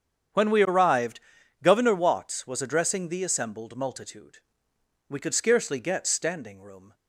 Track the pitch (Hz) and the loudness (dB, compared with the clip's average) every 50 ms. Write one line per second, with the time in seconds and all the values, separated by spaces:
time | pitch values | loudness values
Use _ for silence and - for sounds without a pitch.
0 | _ _ _ _ _ _ _ 190 214 214 220 214 196 185 180 185 185 170 143 123 | _ _ _ _ _ _ _ 0 2 2 4 4 4 4 4 4 4 4 4 2
1 | 120 117 - - _ _ _ _ _ _ _ _ 139 170 202 220 247 240 208 175 | 0 -4 -8 -14 _ _ _ _ _ _ _ _ 6 6 6 6 4 0 2 2
2 | 175 170 151 190 170 - - - - - 127 117 135 120 135 165 170 - - 190 | 2 2 2 0 -4 -10 -12 -12 -8 -8 -8 -8 -6 -2 -2 -2 -2 -2 -4 -6
3 | 180 156 170 185 185 170 - - 123 110 104 110 113 107 113 123 135 131 - - | -6 -6 -6 -6 -4 -4 -4 -4 -4 -8 -8 -14 -14 -14 -10 -8 -8 -8 -8 -10
4 | 104 - - 104 78 69 - - _ _ _ _ _ _ _ _ _ _ _ _ | -16 -16 -18 -20 -20 -20 -20 -20 _ _ _ _ _ _ _ _ _ _ _ _
5 | _ _ 139 143 - 160 143 - - 226 240 226 - - 143 131 107 160 185 147 | _ _ -10 -8 -6 -4 -4 0 2 4 2 2 2 -2 -6 -6 -4 -4 -6 -4
6 | - - - - - 160 180 165 120 104 101 98 95 101 98 95 95 101 _ _ | -2 -2 -2 -2 -2 -4 -6 -6 -14 -16 -18 -20 -20 -20 -20 -20 -20 -20 _ _
7 | _ | _